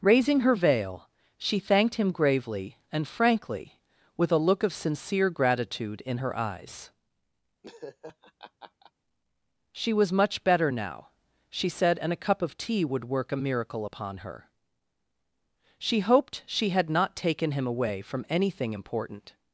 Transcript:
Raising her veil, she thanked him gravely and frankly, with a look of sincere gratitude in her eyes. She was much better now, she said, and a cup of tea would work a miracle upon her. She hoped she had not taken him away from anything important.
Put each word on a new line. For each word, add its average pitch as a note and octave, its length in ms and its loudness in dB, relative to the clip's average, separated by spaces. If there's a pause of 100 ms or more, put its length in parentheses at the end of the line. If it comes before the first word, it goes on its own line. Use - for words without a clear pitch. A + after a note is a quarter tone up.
Raising B3+ 380 6
her B3 160 4
veil, A#2 520 0 (300)
she - 220 -2
thanked G#3 360 2
him G3 160 0
gravely B2+ 680 0 (140)
and D#3 160 -2
frankly, A3+ 720 -2 (380)
with E3+ 140 2
a E3+ 60 4
look F3 260 2
of G3 100 -2
sincere F#3+ 560 -2
gratitude B2 720 -2
in B2 180 -6
her B2+ 180 -6
eyes. G2+ 540 -8 (2750)
She - 220 -4
was G#3 180 4
much G3 320 2
better E3+ 280 4
now, G2+ 360 -6 (420)
she - 200 -4
said, F3 300 2
and D#3+ 120 -4
a E3+ 60 -4
cup - 260 -2
of D#3+ 140 -8
tea G#3+ 260 -2
would C3 220 -4
work B2+ 260 -4
a C#3 60 -2
miracle B2 480 -4
upon G2 360 -10
her. F2 300 -14 (1300)
She - 220 0
hoped B3 480 2
she - 220 -2
had F3 200 2
not E3 260 0
taken D#3+ 360 -2
him C#3 160 -2
away A#2 340 -2
from B2+ 260 -8
anything E3 460 -2
important. G#2 640 -8 (180)